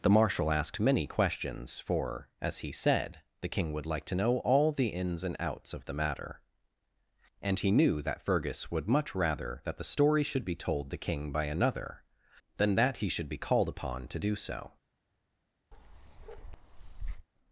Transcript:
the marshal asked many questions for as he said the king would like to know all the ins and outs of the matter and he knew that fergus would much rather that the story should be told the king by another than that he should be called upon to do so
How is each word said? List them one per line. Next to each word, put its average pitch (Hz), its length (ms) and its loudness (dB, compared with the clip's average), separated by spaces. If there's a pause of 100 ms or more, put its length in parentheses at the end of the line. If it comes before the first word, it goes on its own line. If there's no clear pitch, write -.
the - 80 4
marshal 98 420 6
asked 76 280 0
many 110 260 4
questions 65 720 0
for 65 500 -2 (100)
as - 200 -2
he 71 120 -4
said - 500 0 (200)
the 90 80 -4
king 82 240 0
would 76 120 -4
like 78 200 -2
to - 100 -2
know 113 240 2
all 143 320 4
the 139 160 0
ins 90 360 -2
and 87 160 -2
outs - 340 -4
of 71 120 -8
the 71 80 -6
matter 73 480 -4 (960)
and 95 200 0
he 98 100 2
knew 104 320 4
that 73 220 -4
fergus 76 480 0
would 80 160 0
much 143 260 0
rather 67 500 -2
that - 140 -4
the - 60 -4
story 151 400 4
should 95 200 -2
be 87 120 -2
told 73 340 -2
the 78 80 -4
king 73 340 -2
by 73 140 0
another 85 580 -2 (540)
than 104 160 4
that 120 240 2
he 98 120 0
should 76 200 0
be 73 80 -4
called 107 320 2
upon 65 380 -6
to - 100 -6
do 104 180 0
so - 360 -6 (2750)